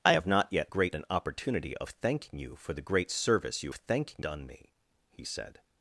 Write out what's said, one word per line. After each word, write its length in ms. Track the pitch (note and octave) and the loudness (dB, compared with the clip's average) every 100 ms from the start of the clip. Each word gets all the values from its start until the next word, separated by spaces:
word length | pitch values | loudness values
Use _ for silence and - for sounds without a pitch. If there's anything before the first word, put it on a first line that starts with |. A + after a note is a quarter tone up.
"I 100 | F2 | 6
have 120 | E2 | 4
not 220 | E2+ G2 - | 6 4 4
yet 200 | F2 D2 | 0 0
great 300 | F#2+ F#2 | 2 2
an 100 | D#2 - | 0 -2
opportunity 640 | F2+ - D2+ - A2 D2+ - | -2 -2 -4 -2 -2 -4 -8
of 120 | - | -10
thanking 500 | - A#2 D3+ - C#2+ | -2 -2 -2 -6 -10
you 180 | C2 - | -10 -10
for 160 | - | -8
the 80 | D2+ | -8
great 300 | C#2+ F#2+ F2+ | 2 2 2
service 520 | - - A2 C2 - | -2 4 4 2 -6
you 120 | D2 | -6
thanking 500 | C2 - A#2+ D3+ - | -8 -2 -2 0 -6
done 260 | D#2 D2+ C2 | -6 -6 -10
me," 260 | - - _ _ _ _ | -16 -20 _ _ _ _
he 140 | - | -14
said. 360 | - - G#1 - _ _ | -8 -8 -8 -14 _ _